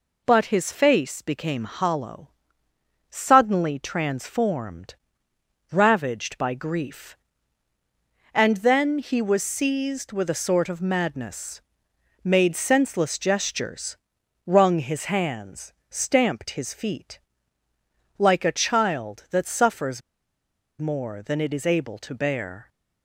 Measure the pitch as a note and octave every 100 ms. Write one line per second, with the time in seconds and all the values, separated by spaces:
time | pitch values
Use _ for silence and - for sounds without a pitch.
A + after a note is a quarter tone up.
0 | _ _ - A3+ - G3 - - C#4+ A#3
1 | C3 - - D3 D#3+ C3 A2 - F#3 D#3
2 | A#2 - D3 _ _ _ _ _ _ _
3 | _ - - C4 G#3+ F#3+ E3 C#3+ - F3
4 | D3+ C3 - - A3+ D3+ G#2+ E2+ F2+ -
5 | _ _ _ _ _ _ _ E3 G#3+ G#3+
6 | C#3 A2+ - - B2+ B2+ D#3 E3+ C3 -
7 | - - _ _ _ _ _ _ _ _
8 | _ _ _ - A3 G3+ A#3 C4 D4 D4
9 | - B3 G#3 G3 - - C#4 C4+ C4+ C4+
10 | - G3 F3 D#3 - F3+ E3 E3+ F#3 F#3
11 | E3+ C3+ A2+ - - - _ _ _ _
12 | _ _ F3+ F#3 F3+ E3 - C4+ C#4 -
13 | D#3 - F#3+ G3+ - - A2+ - - -
14 | _ _ _ _ - F#3+ F#3+ E3+ B2+ D3+
15 | - G3+ E3 A#2 G2 - - _ _ -
16 | - C4 A#3 - - - B2+ - A3 D#3
17 | _ - _ _ _ _ _ _ _ _
18 | _ - G3+ F3+ E3+ - - A3+ G#3+ C#3+
19 | G#2+ G2+ _ F#3 - - C4+ - C#3 B2
20 | _ _ _ _ _ _ _ - D#3 D3
21 | A#2+ G#2 G#2 D3+ D3+ C#3+ F3 E3+ A#2+ G2+
22 | - B2+ C#3+ C3 F#2+ F#2 - _ _ _